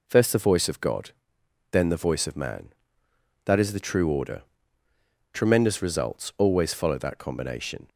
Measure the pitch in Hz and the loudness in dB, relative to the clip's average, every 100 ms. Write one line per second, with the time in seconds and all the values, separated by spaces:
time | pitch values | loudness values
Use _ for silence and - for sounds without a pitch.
0 | _ 123 120 110 104 87 - 76 71 50 | _ 4 4 0 2 2 0 -2 -4 -4
1 | - _ _ _ _ _ _ 95 87 82 | -8 _ _ _ _ _ _ 0 2 0
2 | 85 76 78 73 65 50 50 _ _ _ | -2 -2 -4 -6 -8 -8 -16 _ _ _
3 | _ _ _ _ - 98 101 101 - 98 | _ _ _ _ 0 2 2 -2 -2 0
4 | 82 71 64 50 _ _ _ _ _ _ | 0 0 -4 -10 _ _ _ _ _ _
5 | _ _ _ - 110 113 113 98 92 80 | _ _ _ -2 2 4 4 0 -2 -2
6 | 60 - - - 101 92 80 - 85 67 | -4 -6 -14 2 2 4 0 -2 -2 -2
7 | 67 - - 62 64 62 - - - | -6 -8 -10 -8 -8 -8 -10 -12 -16